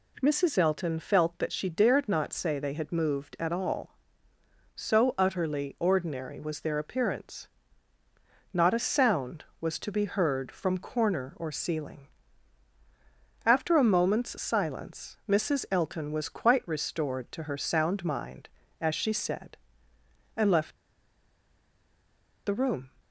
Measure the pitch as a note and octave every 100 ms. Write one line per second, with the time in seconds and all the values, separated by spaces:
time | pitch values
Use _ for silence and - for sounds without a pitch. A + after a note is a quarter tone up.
0 | _ - C4 - E4 - D#3+ D#3 E3+ D#3+
1 | - G3 E3 _ - - F#3 E3 A3 C4+
2 | C#4 E3 C#3+ - E3 C#3+ C#3+ D3+ D3 E3
3 | D#3+ C#3+ C#3 - D#3+ F3 F#3 - - _
4 | _ _ _ _ _ _ _ - - A3
5 | B3+ - F#3+ F#3 D#3+ D3 C#3+ - F3 F#3+
6 | E3 C3 C3+ D3 D3+ D3+ D#3 D3+ D3+ B3+
7 | A3+ B2+ - - - _ _ _ _ _
8 | _ _ _ _ _ F3 F3 A3+ - -
9 | B3+ E3 B2+ D#3+ - _ E3 - - G3+
10 | G#3 - E3 C3+ C3+ - F#3+ F#3 - B3
11 | A3 E3 C3 E3+ E3 - - D#3 D3 D3
12 | C3+ _ _ _ _ _ _ _ - _
13 | _ _ _ _ A3+ B3+ - E4 A#3+ F#3
14 | F3+ G#3+ B3 - - A3 E3 C3+ - -
15 | - - - G3+ - C#4+ - F#3 D#3+ E3+
16 | D3 D3+ - - A3+ B3+ - D#3 - -
17 | D3 C3 A#2+ - D3+ C#3+ - E3 D#3+ G3
18 | E3+ C3 A#2 C3 - _ _ _ D#3+ -
19 | G#3+ G#3+ - C#3+ - - _ _ _ _
20 | _ _ _ - G#3 E3+ D3+ _ _ _
21 | _ _ _ _ _ _ _ _ _ _
22 | _ _ _ _ - G3+ C4 D3 C3+ _
23 | _